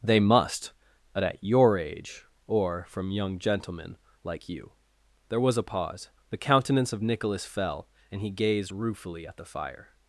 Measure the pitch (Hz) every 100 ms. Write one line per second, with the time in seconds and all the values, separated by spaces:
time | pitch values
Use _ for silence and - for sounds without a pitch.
0 | 113 110 101 117 73 - - _ _ _
1 | _ 98 92 - 98 127 123 95 76 -
2 | - - - _ - 110 92 87 90 -
3 | 95 101 95 92 107 101 - 85 85 92
4 | _ _ - 80 - 80 - _ _ _
5 | _ _ _ 113 127 113 - 95 80 -
6 | - _ _ 107 - 135 131 135 123 107
7 | 113 113 107 98 - - 92 73 - _
8 | _ 98 104 98 107 104 92 98 113 104
9 | 92 85 80 - 82 - 71 65 - _